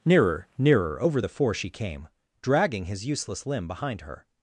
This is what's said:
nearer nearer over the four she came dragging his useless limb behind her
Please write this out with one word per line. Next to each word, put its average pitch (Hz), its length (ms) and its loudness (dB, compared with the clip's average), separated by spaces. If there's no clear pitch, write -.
nearer 127 440 4
nearer 98 440 4
over 143 200 2
the 104 80 -2
four 117 260 0
she 92 160 -6
came 78 380 -10
dragging 131 440 0
his 98 200 -8
useless 127 400 -6
limb 127 220 -6
behind 92 360 -8
her 76 240 -16